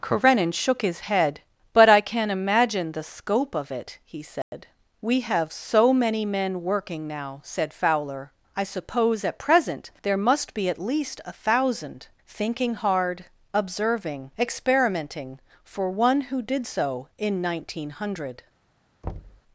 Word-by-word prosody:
Karenin 245 -10 +4
shook 245 +10 0
his 180 -5 -2
head. 160 -8 +1 0.3
'But 225 -1 +11
I 210 -1 +10
can 215 0 -2
imagine 195 -3 +2
the 155 - -6
scope 225 - -2
of 150 -4 -4
it,' 125 -3 -9
he 155 -2 -12
said. - - -10 0.4
'We 240 +4 +1
have 170 -10 -1
so 230 +8 +4
many 225 -4 +2
men 190 -3 -2
working 180 -4 -3
now,' 140 -2 -8
said 155 +2 -4
Fowler. 140 -3 -1 0.2
'I 195 - -1
suppose 220 +4 -1
at - - -3
present 330 +3 +2
there 200 -1 +1
must 250 +9 +2
be 195 -4 -1
at 175 - -3
least 265 - -3
a - - -10
thousand 245 +3 -1 0.2
thinking 235 +2 -3
hard, 185 -4 0 0.3
observing, 190 - -2
experimenting, 175 - 0 0.2
for 190 -2 -4
one 245 +8 +3
who 265 -1 -2
did 260 +2 -3
so 135 - -4
in 205 -4 -2
nineteen 165 -3 -5
hundred. 155 -7 -8
200 Hz, 140 wpm, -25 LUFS, 160-230 Hz, 0.4 s, But